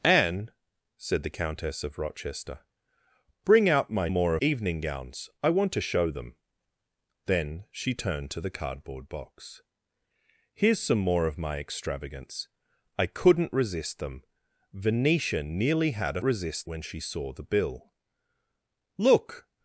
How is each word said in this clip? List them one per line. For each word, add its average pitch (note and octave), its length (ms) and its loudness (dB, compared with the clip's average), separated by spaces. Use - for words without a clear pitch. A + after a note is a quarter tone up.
"Anne," A2 460 2
said - 240 -2
the C#2+ 80 -6
Countess D#2+ 540 -6
of D2 160 -8
Rochester, C#2+ 640 -8
"bring G#3 240 8
out C#3+ 220 2
my G2 180 2
more F2 340 4
evening A2 400 0
gowns, C#2 500 -8
I D3+ 60 4
want F#3+ 240 2
to G#2 140 -2
show E2+ 220 2
them." B1 280 -10
Then E2+ 420 0
she - 240 -4
turned D2 380 -4
to E2 100 -6
the F2+ 80 -4
cardboard C2+ 580 -8
box. - 540 -14
"Here's A3 260 4
some - 180 2
more F2+ 300 2
of D2 100 -4
my D2+ 220 -4
extravagance. C#2 880 -8
I F#2+ 80 2
couldn't E3+ 480 4
resist G2 460 -2
them, C#2+ 240 -8
Venetia A2 680 0
nearly C3 480 0
had F#2+ 240 -4
a F2 80 -2
resist G2 460 -2
when D#2+ 140 -8
she - 180 -10
saw C#2 340 -8
the D2+ 100 -12
bill - 480 -2
Look!" - 500 4